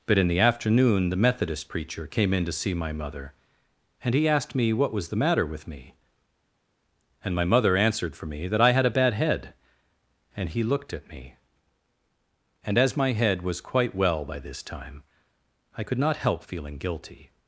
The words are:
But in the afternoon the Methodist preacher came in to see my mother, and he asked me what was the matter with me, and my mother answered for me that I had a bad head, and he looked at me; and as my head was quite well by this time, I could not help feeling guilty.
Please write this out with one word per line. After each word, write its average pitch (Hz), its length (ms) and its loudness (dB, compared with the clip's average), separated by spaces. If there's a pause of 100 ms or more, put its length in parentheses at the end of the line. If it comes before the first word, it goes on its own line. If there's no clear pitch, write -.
But 104 100 4
in 92 100 4
the 87 120 2
afternoon 110 680 4
the 90 120 0
Methodist 98 500 0
preacher 80 380 -8
came 98 260 0
in 90 120 0
to 82 80 -4
see 95 200 -4
my 82 200 -4
mother, 73 420 -8 (680)
and 123 120 0
he 156 140 2
asked 147 260 0
me 113 180 2
what 113 200 2
was 95 160 -2
the 101 80 -4
matter 135 280 2
with 76 220 -8
me, 69 300 -14 (1300)
and 95 120 -2
my 87 80 2
mother 98 320 4
answered 95 400 0
for - 120 -10
me 76 200 -6
that 104 140 0
I 123 100 6
had 127 140 2
a 123 60 2
bad 127 220 2
head, 120 400 -2 (840)
and 90 160 -4
he 113 120 -2
looked 139 300 -2
at - 160 -10
me; 67 260 -14 (1300)
and 104 140 0
as 127 200 4
my 135 160 0
head 104 280 2
was 90 200 -2
quite 123 340 -2
well 87 300 2
by 71 140 -8
this 67 240 -12
time, 71 400 -12 (760)
I 113 60 -4
could 117 160 -2
not 147 180 0
help 90 280 -2
feeling 73 340 -8
guilty. - 560 -8 (160)